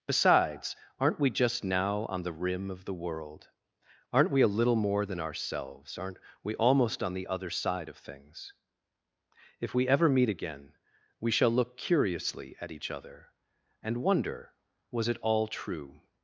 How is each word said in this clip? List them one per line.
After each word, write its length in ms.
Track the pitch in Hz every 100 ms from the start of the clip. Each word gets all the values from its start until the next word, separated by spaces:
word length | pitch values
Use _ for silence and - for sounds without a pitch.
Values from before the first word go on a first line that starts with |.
| -
Besides, 680 | 131 185 151 82 76 - - - _
aren't 200 | 143 -
we 100 | 139
just 340 | 110 123 -
now 420 | 98 92 98 104 110
on 140 | 92
the 100 | 87
rim 360 | 78 90 92 98
of 160 | 92
the 80 | 95
world 560 | 90 87 80 76 78 - _ _ _ _ _ _
aren't 180 | 120 175
we 100 | 139
a 60 | 113
little 280 | 101 120
more 300 | 113 104 101
than 140 | 101 87
ourselves 760 | 80 73 - 76 67 69 71 -
aren't 200 | 95 92 - _
we 120 | 101
almost 460 | - 117 139 117 -
on 120 | 98
the 140 | 92 90
other 220 | 92 90
side 400 | - 92 90 80
of 80 | -
things? 580 | - 69 73 78 - - _ _ _ _ _ _ _ _ - _
If 140 | 120
we 140 | 123 123
ever 220 | 143 165
meet 200 | 131 123
again, 440 | 90 85 71 71 _ _ _ _ _
we 100 | 117
shall 200 | - 120
look 280 | 117 123 -
curiously 800 | - 165 104 85 - 71 69 -
at 120 | 90
each 180 | 78 -
other, 380 | 73 71 71 - _ _ _ _ _
and 140 | 110 120
wonder, 560 | 156 185 85 65 - _ _ _ _
was 180 | 120 110
it 100 | 117
all 260 | 110 110 110
true? 520 | - - 82 69 73 _ _